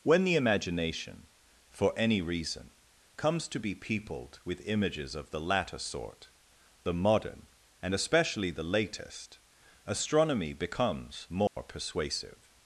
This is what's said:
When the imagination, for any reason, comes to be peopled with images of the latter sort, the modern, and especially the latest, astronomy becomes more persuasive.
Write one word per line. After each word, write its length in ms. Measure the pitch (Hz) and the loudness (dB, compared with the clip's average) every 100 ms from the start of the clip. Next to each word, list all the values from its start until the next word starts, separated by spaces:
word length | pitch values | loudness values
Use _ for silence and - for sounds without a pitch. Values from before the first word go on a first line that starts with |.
When 200 | - 170 | 6 6
the 120 | 185 | 6
imagination, 920 | 165 120 101 92 87 82 80 - 50 - _ _ _ _ | 4 6 4 2 0 0 -2 -10 -14 -20 _ _ _ _
for 240 | - 98 | 2 2
any 280 | - 113 107 | 4 2 2
reason, 480 | 82 87 78 - 57 _ _ _ _ - | 2 -2 -4 -8 -14 _ _ _ _ -2
comes 300 | 151 165 - | 0 0 -4
to 100 | - | -6
be 160 | 107 | -4
peopled 640 | 92 - 110 - 69 62 - | -6 -2 -4 -2 -10 -10 -12
with 240 | 87 90 98 | -8 -6 -2
images 460 | 107 95 76 69 | 2 2 -2 -6
of 160 | 78 71 | -8 -6
the 100 | 78 | -6
latter 380 | 80 95 85 - | 0 0 0 -8
sort, 520 | - 69 57 - - _ _ _ _ _ | -8 -8 -10 -14 -20 _ _ _ _ _
the 120 | 92 | -4
modern, 520 | 87 101 107 - - - _ _ _ | 2 4 4 2 -12 -20 _ _ _
and 100 | 92 | -2
especially 560 | 98 - 160 165 113 92 | -2 4 4 2 -2 -4
the 140 | 78 | -2
latest, 720 | 80 104 107 - - - - - _ _ - - | 0 0 0 -6 -12 -14 -16 -20 _ _ -20 -16
astronomy 680 | - 104 - 151 160 123 78 | -6 -4 2 4 4 2 -2
becomes 760 | 71 87 - 120 71 58 - - | -4 -4 0 0 0 -8 -14 -6
more 320 | 87 104 - | 0 2 0
persuasive. 880 | - - - 87 73 - - - _ _ | -10 -10 -6 -2 -2 -4 -8 -18 _ _